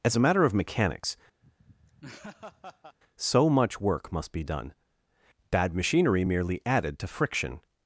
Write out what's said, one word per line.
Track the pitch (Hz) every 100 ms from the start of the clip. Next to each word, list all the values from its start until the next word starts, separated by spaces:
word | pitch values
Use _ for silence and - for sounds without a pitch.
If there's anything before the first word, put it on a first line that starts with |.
As | 123
a | 117
matter | 135 190
of | 151
mechanics, | 101 90 - 98 64 - - _ _ _ _ _ _ _ _ 139 - 214 - 214 _ 190 _ 151 _ _ _
so | - 127 156
much | 135 120 -
work | 101 82 -
must | 85 -
be | 82
done; | 78 76 57 - _ _ _ _ _ _ _
bad | 92 90
machinery | 87 87 160 165 92
merely | 92 90 90 90
added | - 127 76 71
to | 95
friction. | - 151 - 67 62 _ _